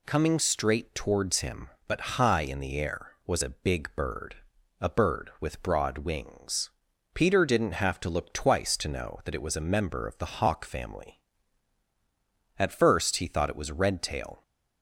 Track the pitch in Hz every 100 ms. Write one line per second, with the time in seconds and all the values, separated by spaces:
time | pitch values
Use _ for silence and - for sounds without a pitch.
0 | - 147 160 160 - - 107 110 - -
1 | - 101 92 - 67 55 - _ - 107
2 | - - 120 87 71 67 67 71 76 -
3 | - _ - 87 67 - 98 90 69 -
4 | 67 50 - - - _ _ _ 92 -
5 | 101 65 - - 80 - - 78 69 65
6 | 71 76 58 64 65 - - _ _ _
7 | _ - 170 190 156 117 110 - 95 87
8 | 92 85 - - 135 98 - - 78 71
9 | 57 - - - - - 80 104 95 64
10 | 55 - 78 - 113 78 - 69 58 50
11 | - _ _ _ _ _ _ _ _ _
12 | _ _ _ _ _ - 98 - 165 90
13 | - - 82 78 73 - 78 76 98 92
14 | - 69 50 - _ _ _ _